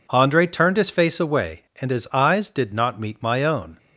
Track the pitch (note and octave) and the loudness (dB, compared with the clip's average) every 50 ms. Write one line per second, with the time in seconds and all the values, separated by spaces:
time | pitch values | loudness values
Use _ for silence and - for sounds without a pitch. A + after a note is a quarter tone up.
0 | _ - - B2+ C3 C#3 C#3+ E3 F3+ E3+ - - E3 F3+ F#3+ G#3+ G3 - - - | _ 2 4 4 4 4 4 2 2 0 0 0 2 2 2 0 -2 0 2 0
1 | E3+ E3 - - F3 D3+ D3 C3+ F#2+ E2 D#2+ - _ _ _ - C3+ B2+ C3 A#2+ | 0 0 0 -2 -2 0 0 -2 -2 -4 -8 -14 _ _ _ -8 -4 -4 -4 -4
2 | - - - C3 C3+ D3+ F3+ G#3 G3+ - _ - B2 G#2 G#2 A2 A#2 B2+ - F#2+ | -4 -2 0 2 2 4 2 0 -2 -6 _ -4 -4 -4 -2 -2 -2 -2 -2 -6
3 | A2 G#2+ G#2+ _ - A2+ A#2+ C3 C#3 D#3 D#3 A#2+ E2 D#2+ E2+ _ _ _ _ | -8 -8 -8 _ -4 -2 -2 0 0 -2 -2 -4 -6 -12 -18 _ _ _ _